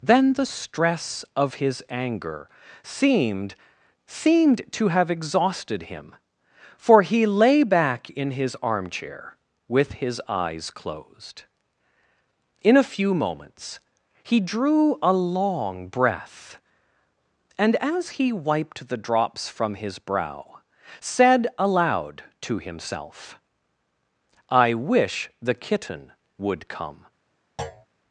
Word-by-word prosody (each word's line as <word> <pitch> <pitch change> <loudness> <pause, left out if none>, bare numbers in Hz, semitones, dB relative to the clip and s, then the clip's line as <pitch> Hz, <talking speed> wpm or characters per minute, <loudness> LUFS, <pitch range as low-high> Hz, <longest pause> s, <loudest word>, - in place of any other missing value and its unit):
Then 265 +4 +6
the 275 +1 -1
stress 170 -7 -3
of 140 -1 0
his 135 -2 -3
anger 105 - -7 0.3
seemed 115 - 0 0.5
seemed 315 -6 +4
to 215 -2 0
have 180 -1 +2
exhausted 165 +2 -2
him, - - -15 0.6
for 220 -2 +8
he 220 +4 +2
lay 225 +8 +5
back 165 - +1
in 140 0 -5
his 130 -1 -4
armchair 95 -6 -6 0.3
with 135 +4 +1
his 125 -4 -5
eyes 80 -2 -4
closed. - - -14 1.2
In 220 +6 +7
a 275 -2 +6
few 195 -1 -1
moments - - -6 0.4
he 235 -1 +2
drew 280 +9 +2
a 185 - +4
long 180 - -2
breath, 125 +4 -3 1.0
and 215 +4 +3
as 335 +5 -2
he 255 -2 +1
wiped 155 - -3
the 125 - -5
drops 115 +1 -2
from 110 -3 -4
his 100 -2 -9
brow, - - -6 0.4
said 250 -1 +5
aloud 170 - 0 0.2
to - - -4
himself: 80 -2 -11 1.1
"I 125 -2 +5
wish 115 - 0
the 125 +1 -1
kitten 95 - -6 0.3
would 100 -1 -5
come." - - -11
165 Hz, 110 wpm, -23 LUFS, -, 1.2 s, for